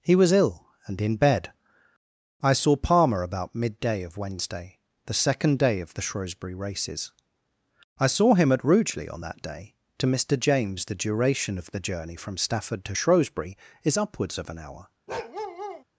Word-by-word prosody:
He 180 Hz, -, +6 dB
was 185 Hz, -1 st, +7 dB
ill 180 Hz, -, +3 dB, 0.2 s
and 100 Hz, -2 st, -8 dB
in 105 Hz, +1 st, 0 dB
bed. 140 Hz, +3 st, +3 dB, 0.9 s
I 135 Hz, 0 st, +5 dB
saw 145 Hz, +3 st, +4 dB
Palmer 155 Hz, -, +4 dB
about 90 Hz, +2 st, -6 dB
midday 115 Hz, -2 st, -2 dB
of 85 Hz, 0 st, -12 dB
Wednesday, 95 Hz, -2 st, -7 dB, 0.3 s
the -, -, -7 dB
second 140 Hz, 0 st, +2 dB
day 120 Hz, -8 st, +3 dB
of 85 Hz, -, -11 dB
the -, -, -8 dB
Shrewsbury 90 Hz, -2 st, -6 dB
races. 100 Hz, 0 st, -5 dB, 0.9 s
I 135 Hz, -, +4 dB
saw 205 Hz, -, +6 dB
him 170 Hz, -, +5 dB
at 130 Hz, -1 st, +2 dB
Rugeley 185 Hz, -, +3 dB
on -, -, -11 dB
that -, -, -11 dB
day. -, -, -12 dB, 0.2 s
To -, -, -1 dB
Mister 130 Hz, +2 st, +1 dB
JAMES: 115 Hz, -10 st, +1 dB
The 105 Hz, -, -7 dB
duration 110 Hz, +1 st, 0 dB
of 90 Hz, -, -13 dB
the 100 Hz, -, -6 dB
journey 85 Hz, -2 st, -7 dB
from 95 Hz, +1 st, -11 dB
Stafford 95 Hz, -, -3 dB
to 100 Hz, -1 st, -7 dB
Shrewsbury 140 Hz, -, +1 dB, 0.2 s
is 155 Hz, +4 st, +2 dB
upwards 210 Hz, 0 st, -3 dB
of -, -, -9 dB
an -, -, -11 dB
hour. -, -, -17 dB
110 Hz, 170 wpm, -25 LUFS, 95-140 Hz, 0.9 s, was